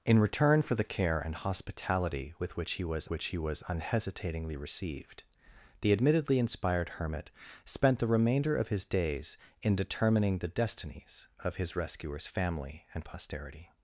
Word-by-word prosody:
In 115 -1 +7
return 150 +8 +6
for 125 - -1
the 110 -3 +2
care 85 -6 0
and 80 +1 -5
hospitality 90 -5 -2
with 90 -1 -5
which 85 0 -1
he 95 - -4
was 80 -3 -3
which - - -2
he 90 - -4
was 80 -2 -3
unhesitatingly 85 -3 -3
received, 75 +1 -3 0.6
the 105 - +4
admittedly 140 +4 +5
inspired 90 -8 +1
hermit 80 -3 -6 0.4
spent 130 -3 +4
the 120 - +1
remainder 120 +7 +4
of - - 0
his 100 -3 0
days 80 -7 -1 0.3
in 105 -2 +4
determining 105 0 +2
the 90 - -4
destinies 110 +5 -3 0.2
of - - -3
his - - -3
rescuer's 75 -1 -3
family 80 -3 -4
and - - -6
posterity. 75 +3 -8
90 Hz, 155 wpm, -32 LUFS, 80-110 Hz, 0.6 s, In